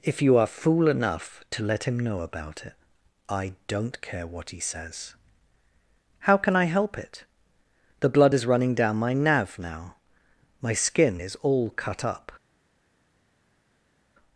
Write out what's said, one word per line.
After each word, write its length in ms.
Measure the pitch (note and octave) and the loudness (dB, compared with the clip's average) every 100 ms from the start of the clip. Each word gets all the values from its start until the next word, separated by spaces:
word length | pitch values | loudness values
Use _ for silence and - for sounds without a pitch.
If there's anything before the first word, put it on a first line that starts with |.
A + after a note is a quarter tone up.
"If 160 | - - | -2 2
you 160 | C#3 B2 | 6 6
are 100 | G#2+ | 4
fool 420 | - D#3+ E3 D#3+ | 0 2 4 4
enough 540 | C3 A2 D#2+ - - - | 2 0 -2 -10 -20 -12
to 120 | - | -6
let 200 | G#2+ A2 | -2 -2
him 160 | - A#2+ | -2 -2
know 220 | A#2+ G2 | -2 -4
about 440 | E2 D#2+ D#2 - | -6 -8 -12 -14
it, 80 | - _ _ _ _ _ - | -18 _ _ _ _ _ -6
I 240 | G2 F#2+ F#2+ - | -6 -6 -10 -6
don't 340 | G#2 A#2 - | -4 -4 -8
care 240 | - F2+ | -10 -10
what 240 | E2+ F2 - | -8 -10 -12
he 100 | F2 | -10
says." 540 | - E2 E2 - - - _ _ _ _ _ _ _ _ _ _ | -8 -8 -12 -14 -16 -18 _ _ _ _ _ _ _ _ _ _
"How 160 | - G3 | 4 4
can 180 | G3+ | 4
I 100 | F#3 | 2
help 320 | F3 F#3 G#3 - | 2 0 -2 -6
it? 260 | - - - _ _ _ _ _ _ _ | -14 -20 -20 _ _ _ _ _ _ _
The 100 | C#3 | 2
blood 240 | C#3+ C#3 | 6 6
is 140 | C3+ A#2 | 6 2
running 280 | B2 B2+ | 2 2
down 220 | A#2 A2 G#2+ | 2 2 2
my 160 | A#2 | 0
nav 460 | C3 D3+ C#3+ G2 - | 2 2 2 0 -8
now. 380 | E2+ D#2+ F2 - _ _ _ _ _ _ | -10 -10 -14 -18 _ _ _ _ _ _
My 100 | A#2 | -4
skin 500 | A2 - - D3 F2 | -2 0 2 2 0
is 140 | F2+ - | -10 -4
all 280 | C#3+ C3 A2+ | 0 2 0
cut 340 | - - F#2+ | -4 -6 -4
up." 260 | A#2+ F#2+ - - _ _ _ _ _ _ _ _ _ _ _ _ _ _ _ _ _ _ _ | -6 -6 -14 -20 _ _ _ _ _ _ _ _ _ _ _ _ _ _ _ _ _ _ _